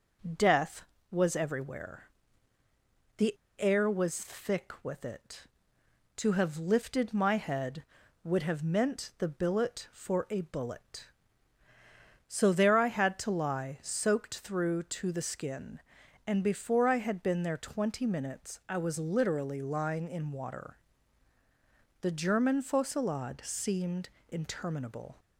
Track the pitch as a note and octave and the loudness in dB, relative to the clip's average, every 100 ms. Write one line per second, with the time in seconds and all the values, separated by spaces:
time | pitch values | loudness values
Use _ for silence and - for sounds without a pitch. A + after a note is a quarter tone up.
0 | _ _ F3 E3 G3+ D3 D#3+ - - _ | _ _ -10 4 6 6 2 -8 -20 _
1 | _ F3 F3 E3 D#3 C3+ C#3 C#3 - - | _ 2 2 2 -2 -4 -6 -10 -12 -14
2 | - _ _ _ _ _ _ _ _ _ | -20 _ _ _ _ _ _ _ _ _
3 | _ - G#3+ - _ - G3+ G3+ G#3 F#3+ | _ 2 2 2 _ 0 2 4 4 2
4 | F3+ - - - - G3 _ - C3+ C#3 | 0 -2 -10 -10 -2 -2 _ -10 -8 -6
5 | B2 G#2 _ - - _ _ _ _ _ | -10 -10 _ -20 -20 _ _ _ _ _
6 | _ - A3 F#3+ F3 D3+ E3 A3+ - C4 | _ -2 0 2 0 0 2 2 2 -2
7 | A3+ G#3 G3 G#3+ - C3+ C3 C#3+ - _ | 0 2 4 2 0 -2 -2 -8 -14 _
8 | _ _ E3 F3+ D#3 D3+ D#3+ F#3 C4 - | _ _ 0 0 2 -2 2 2 2 0
9 | - _ F3 C#3+ F3 G3 A#3 - - - | -12 _ -4 0 0 2 0 -4 -18 -16
10 | - F#3 - G#3 E3 D3+ A#2+ G#2+ _ - | -2 -2 0 -4 -4 -6 -6 -8 _ -20
11 | - _ _ _ _ _ _ - - - | -20 _ _ _ _ _ _ -20 -20 -20
12 | - _ _ - G3+ F3+ G3+ A3 A#3+ G#3+ | -20 _ _ 2 4 6 6 6 4 2
13 | F#3+ F#3+ - F3+ D3+ C3+ C3+ C#3+ - - | 2 2 -2 0 0 -2 -4 -10 -8 -2
14 | G#3+ G#3+ - - - F#3+ E3+ E3+ E3 - | 2 2 0 -14 -4 0 0 0 -4 -4
15 | F#3 E3+ - - D3 C3+ - - _ - | -2 -2 -4 -6 -6 -8 -12 -16 _ -20
16 | - _ - G3 G3 F#3+ - A#3 B3 B3+ | -20 _ 0 2 2 0 2 4 4 4
17 | A3 F#3+ F#3+ F3 F3 D#3 - - G#3+ - | 0 -2 0 0 0 -4 -6 -4 -2 0
18 | B3 E3+ C3+ C3 - - - F#3 E3 D#3 | -2 0 -4 -8 -14 -16 -6 -2 -2 -2
19 | D#3+ G#3 A3+ D3+ C#3 C#3 C3+ D3+ D#3 D#3+ | 0 2 2 0 -2 -4 -4 -2 -2 -2
20 | E3 F3 D3+ C#3 B2+ - - - _ _ | -4 -6 -6 -6 -8 -8 -12 -18 _ _
21 | _ _ _ _ _ _ _ _ _ _ | _ _ _ _ _ _ _ _ _ _
22 | F#3 D#3 F3 G#3+ B3+ C4+ C4 C4+ C4 D4 | -4 -2 2 4 4 2 2 0 0 -2
23 | A#3 C#3+ B2+ C#3 - - - F#3 F3+ F3+ | -2 -2 -4 -8 -8 -6 -2 -2 -2 -4
24 | F3+ _ _ E3 D#3 - F3 D#3 B2 A#2+ | -6 _ _ -8 -6 -6 -4 -4 -6 -10
25 | A#2+ - _ | -12 -16 _